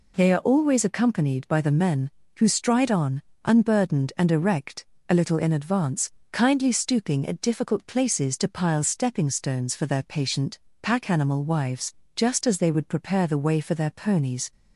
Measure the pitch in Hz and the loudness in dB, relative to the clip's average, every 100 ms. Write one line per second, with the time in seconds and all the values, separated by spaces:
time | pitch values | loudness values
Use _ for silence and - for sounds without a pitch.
0 | _ - 185 180 - 277 302 254 196 - | _ 2 4 4 4 2 4 2 0 0
1 | 240 220 143 131 - 156 147 147 185 139 | 0 2 0 -2 -2 0 2 2 2 0
2 | 135 - - - 220 - - 240 262 190 | -4 -8 -20 0 0 2 0 0 2 2
3 | 139 135 _ - - 233 226 214 185 143 | 0 -4 _ -8 2 4 4 2 2 0
4 | 135 - 175 160 185 165 - - - - | -2 0 2 2 2 -2 -4 -18 -20 -20
5 | - 175 165 160 160 156 147 196 147 - | 0 0 2 0 2 -2 -2 -2 -2 -4
6 | - - - - 247 277 262 226 - 247 | -8 -10 -12 0 0 2 0 -2 -2 -2
7 | - 139 151 175 - 226 254 202 - 254 | 0 -2 -2 -4 -4 -4 -2 -4 -2 -2
8 | 262 - 135 131 202 - 175 151 147 - | -2 -2 -4 -2 -4 -2 0 0 -2 -2
9 | 247 220 147 - - 131 123 - 143 139 | -2 0 -2 -2 -4 -4 -4 -4 -2 -2
10 | - 151 135 - 135 - - _ - 247 | -4 -4 -4 -2 -4 -6 -20 _ -4 -4
11 | - 165 139 139 143 160 131 127 - - | 0 0 0 -2 -2 -2 -2 -6 -10 -14
12 | - - 233 254 254 185 170 156 - 156 | -16 -2 -2 0 -2 0 2 0 -2 -6
13 | - 190 170 147 151 156 - 165 151 - | -2 0 0 0 0 -2 -2 -2 -2 -4
14 | 214 185 131 123 - _ _ | -2 0 0 -4 -8 _ _